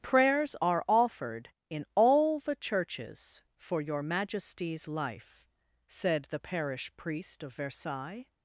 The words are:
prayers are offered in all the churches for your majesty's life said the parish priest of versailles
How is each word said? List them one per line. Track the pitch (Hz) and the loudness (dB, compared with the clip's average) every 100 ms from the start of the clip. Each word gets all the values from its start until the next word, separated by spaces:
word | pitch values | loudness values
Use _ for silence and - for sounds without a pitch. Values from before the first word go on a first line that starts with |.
prayers | - 262 262 285 302 - | 4 6 6 4 -2 0
are | 175 175 - | 2 2 4
offered | 220 240 - 123 113 127 _ _ | 4 4 0 -8 -8 -12 _ _
in | 156 - | -8 -2
all | - 233 294 311 311 | 6 8 8 4 0
the | - 285 | -4 -6
churches | - 202 170 - 113 - - - _ _ | -2 -2 -2 -8 -10 -12 -16 -16 _ _
for | - 165 | -4 -4
your | 147 147 | -2 -4
majesty's | 147 175 202 208 - - 170 160 - | -2 -2 -2 -4 -6 -6 -6 -6 -6
life | 156 139 104 - - _ _ _ _ _ | -4 -4 -6 -16 -20 _ _ _ _ _
said | - 185 156 135 | -4 0 0 -2
the | 147 | -10
parish | - 180 147 127 - - | -4 -4 -2 -4 -10 -10
priest | 170 156 - - | -6 -6 -8 -12
of | 139 - | -12 -6
versailles | 139 - 160 135 139 214 254 _ | -8 -6 -6 -6 -8 -12 -16 _